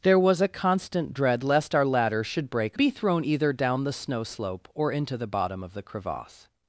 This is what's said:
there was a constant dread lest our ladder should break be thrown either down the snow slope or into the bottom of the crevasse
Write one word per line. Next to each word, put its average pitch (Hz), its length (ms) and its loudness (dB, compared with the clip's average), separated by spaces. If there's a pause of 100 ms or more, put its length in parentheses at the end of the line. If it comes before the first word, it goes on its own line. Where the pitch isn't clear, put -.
there 190 140 6
was 185 240 4
a 196 60 2
constant 185 640 -2
dread 127 300 2
lest 143 320 2
our 139 100 4
ladder 113 380 2
should 139 260 -4
break 110 300 -2
be 277 180 2
thrown 170 340 0
either 147 300 0
down 131 320 0
the 139 80 -2
snow 120 300 -4
slope 95 500 -8
or 151 180 -2
into 139 280 -4
the 117 80 -6
bottom 95 360 -4
of 90 120 -12
the 101 80 -8
crevasse 85 680 -10 (200)